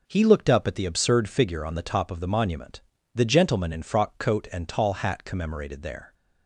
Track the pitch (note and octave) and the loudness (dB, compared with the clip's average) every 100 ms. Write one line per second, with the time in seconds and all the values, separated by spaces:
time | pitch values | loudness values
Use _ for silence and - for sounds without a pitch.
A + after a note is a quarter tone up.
0 | _ F#3+ A3 G#3 - A2+ G#2+ - F#2 D#2+ | _ 2 6 6 6 4 2 -4 -4 -2
1 | - A#2+ G2+ - G#2+ D#2+ D#2 E2 - G2+ | 2 2 2 0 0 -2 -6 -6 -2 -2
2 | F2 E2+ F2+ G#2+ G#2+ D2+ B1 - _ _ | -2 -6 -2 -2 -2 -4 -10 -20 _ _
3 | _ A#2 A#2 D3 F#3 G#2+ E2+ D#2+ - A2 | _ -2 2 4 4 2 -2 -6 -2 0
4 | G#2 _ - G#2+ - F2+ E2+ - G#2+ F#2+ | 0 _ -2 -2 -4 -8 -6 0 0 0
5 | G2+ - - F#2 D#2+ D#2 C#2+ C#2 D2+ B1 | -4 -6 -6 -6 -4 -6 -8 -10 -10 -12
6 | - _ _ _ | -16 _ _ _